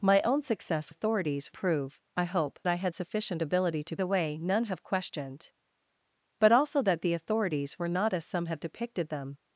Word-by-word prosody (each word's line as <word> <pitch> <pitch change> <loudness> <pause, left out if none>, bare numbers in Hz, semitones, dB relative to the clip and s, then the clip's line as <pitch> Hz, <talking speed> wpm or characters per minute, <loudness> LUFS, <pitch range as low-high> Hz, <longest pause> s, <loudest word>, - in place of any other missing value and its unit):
My 195 0 +7
own 270 +5 +3
success 165 - -2
authorities 165 -5 -1
prove, 145 -7 -2 0.2
I 180 - +3
hope, 170 -5 -1
I 175 - +4
had 180 -1 -2
sufficient 180 0 -2
ability 165 -1 +1
to 165 0 -6
the 190 - 0
way 170 -6 0
none 190 +8 +1
have 185 -6 -6
questioned 150 -6 -4 0.9
but 215 0 +8
also 280 +2 +5
that 175 -4 +2
the 175 -2 +2
authorities 165 -5 -1
were 170 - -1
not 185 +4 +1
as 170 -3 -1
some 170 -1 -2
have 165 -2 -4
depicted 180 -1 -5
them. 140 -2 -7
175 Hz, 180 wpm, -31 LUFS, 155-195 Hz, 0.9 s, but